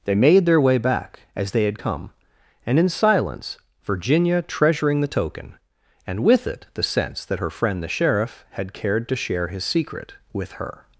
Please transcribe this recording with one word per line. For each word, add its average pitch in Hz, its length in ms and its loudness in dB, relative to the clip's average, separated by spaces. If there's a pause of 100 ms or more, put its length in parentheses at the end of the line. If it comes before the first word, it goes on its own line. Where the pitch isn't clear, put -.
They 98 100 2
made 160 300 6
their 165 160 4
way 131 160 4
back 120 440 -2 (140)
as 98 160 -4
they 110 140 2
had 104 140 -2
come - 360 -6 (520)
and 131 140 2
in 180 100 4
silence, 127 680 0 (260)
Virginia 165 600 0
treasuring 151 580 2
the 143 60 0
token 80 520 -6 (480)
and 95 180 -4
with 226 240 4
it - 260 -8
the 107 100 -4
sense - 420 -4
that 92 140 -4
her 90 120 -4
friend 95 320 -2
the 82 60 -6
sheriff 117 640 -2
had 98 200 -8
cared 110 360 -2
to 131 80 -2
share 87 320 -4
his 92 160 -8
secret - 500 -6 (180)
with 98 200 -6
her. - 340 -12 (140)